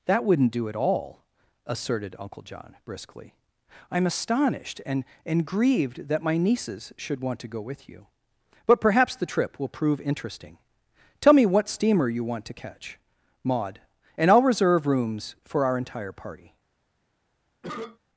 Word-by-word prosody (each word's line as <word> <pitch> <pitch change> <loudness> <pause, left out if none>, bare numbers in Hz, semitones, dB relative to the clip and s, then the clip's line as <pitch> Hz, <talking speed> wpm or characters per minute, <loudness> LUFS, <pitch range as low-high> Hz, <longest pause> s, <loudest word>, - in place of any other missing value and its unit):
"That 195 +5 +1
wouldn't 145 - +4
do 120 -1 -4
at 105 - -9
all," - - -2 0.4
asserted 105 -6 -5
Uncle 100 +1 -14
John - - -17
briskly. - - -15 0.6
"I'm 180 0 +1
astonished 235 - -2
and 135 -1 -4 0.2
and 165 0 0
grieved 195 - 0
that 155 +2 -2
my 160 0 0
nieces 210 +9 -2
should 145 -4 -6
want 130 -3 -5
to 120 - -11
go 115 -1 -9
with 135 +6 -12
you, - - -21 0.6
but 235 - +6
perhaps 240 +4 +4
the 180 - -5
trip - - -3
will 135 -2 -4
prove 150 -2 -1
interesting. 145 0 -7 0.6
Tell 290 - +9
me 275 -5 +8
what 210 +1 +2
steamer 200 - +2
you 120 +1 -4
want 115 -2 -6
to - - -11
catch, - - -14 0.4
Maud, - - -3 0.4
and 160 +4 +4
I'll 230 +4 +9
reserve 185 - +3
rooms 110 -5 -2
for 145 -3 -1
our 130 -1 +1
entire 105 -6 -8
party." - - -16
150 Hz, 155 wpm, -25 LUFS, 120-200 Hz, 0.6 s, Tell